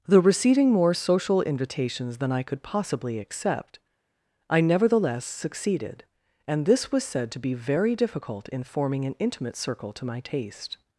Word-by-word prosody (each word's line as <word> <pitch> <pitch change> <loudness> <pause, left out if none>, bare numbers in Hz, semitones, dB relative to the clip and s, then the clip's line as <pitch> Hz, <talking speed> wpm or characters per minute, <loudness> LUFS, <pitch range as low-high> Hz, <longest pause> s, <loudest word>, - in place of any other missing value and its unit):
Though 195 +2 +10
receiving 255 +8 +6
more 175 -5 +5
social 185 +2 +2
invitations 130 -3 -4
than 135 +1 -2
I 130 0 0
could 140 +1 -7
possibly 145 - -4
accept, 100 - -5 0.7
I 160 +1 +5
nevertheless 175 - +3
succeeded 170 +3 -4 0.5
and 150 0 -1
this 250 +5 +3
was 265 -1 +2
said 130 - -4
to 125 - -10
be 130 0 -2
very 140 - +1
difficult 150 - -3
in 130 -1 -7
forming 135 +1 -2
an 135 - -5
intimate 205 - -4
circle 115 -5 -6
to 130 - -11
my 120 0 -6
taste. 125 -7 -7
145 Hz, 160 wpm, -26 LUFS, 125-195 Hz, 0.7 s, Though